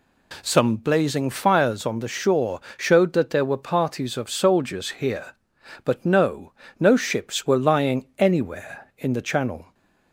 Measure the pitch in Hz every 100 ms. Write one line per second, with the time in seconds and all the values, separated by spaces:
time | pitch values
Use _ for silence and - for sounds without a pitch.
0 | _ _ _ - - - 120 110 147 156
1 | 151 139 135 - 196 185 135 104 120 113
2 | 117 - 196 175 113 90 - - - 170
3 | 180 170 160 147 135 135 - 175 165 -
4 | 127 127 113 - 185 185 131 95 - -
5 | 135 92 - _ _ _ - - - 123
6 | 175 190 139 73 - _ - _ 175 247
7 | - 110 - - - 131 139 156 139 131
8 | - - 196 175 95 82 - - - _
9 | 135 120 - 151 127 85 - _ _ _
10 | _